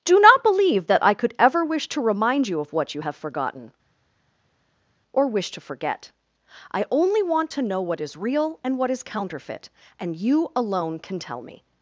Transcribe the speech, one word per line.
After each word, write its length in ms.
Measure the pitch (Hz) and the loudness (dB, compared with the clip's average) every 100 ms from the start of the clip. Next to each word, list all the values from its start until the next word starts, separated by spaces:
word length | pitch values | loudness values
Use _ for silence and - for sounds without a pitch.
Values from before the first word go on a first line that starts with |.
Do 160 | - 370 | 6 8
not 220 | 415 523 | 10 8
believe 460 | 453 381 381 202 165 | 4 2 4 2 2
that 160 | 190 | 4
I 100 | 196 | 4
could 220 | 208 233 - | 2 -2 4
ever 260 | 254 330 | 4 4
wish 240 | 320 311 - | -2 -4 -4
to 120 | 302 | -2
remind 460 | 226 202 220 277 233 | -2 0 0 0 -2
you 120 | 165 | -2
of 140 | 147 | -2
what 220 | 156 151 | -2 -2
you 60 | 147 | -4
have 180 | 151 - | -8 -8
forgotten, 540 | 151 143 131 135 113 _ _ _ _ _ _ _ _ _ _ _ _ _ _ | -8 -4 -6 -6 -20 _ _ _ _ _ _ _ _ _ _ _ _ _ _
or 140 | 262 277 | 0 0
wish 240 | 214 175 | 0 -4
to 100 | - | -12
forget. 500 | - 135 147 - - _ _ _ _ - - | -12 -6 -6 -6 -10 _ _ _ _ -20 -10
I 120 | 190 214 | -6 -2
only 320 | 277 370 427 | 0 2 0
want 280 | 370 320 320 | 0 -2 -2
to 120 | - | -4
know 200 | 226 190 | -2 -2
what 180 | 175 160 | -4 -4
is 160 | 151 156 | -6 -6
real 420 | 214 285 311 320 | -4 -2 -2 -4
and 140 | 254 262 | -6 -2
what 140 | 254 | -2
is 100 | 254 | -2
counterfeit, 680 | - 214 196 147 - - - _ - _ | -6 -8 -8 -10 -12 -14 -16 _ -20 _
and 180 | 175 160 | -8 -4
you 360 | 214 302 330 - | 0 0 0 -4
alone 440 | 220 190 165 160 | -2 -2 -4 -8
can 180 | - 185 | -8 -10
tell 240 | - 123 | -8 -12
me. 220 | 113 - _ _ | -12 -20 _ _